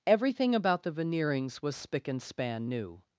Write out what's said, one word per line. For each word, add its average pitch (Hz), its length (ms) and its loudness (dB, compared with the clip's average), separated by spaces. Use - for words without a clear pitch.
Everything 247 480 4
about 185 260 2
the 175 100 -4
Veneerings 151 680 0
was 147 140 -2
spick - 320 -6
and 131 120 -4
span 117 520 -4
new. 95 340 -6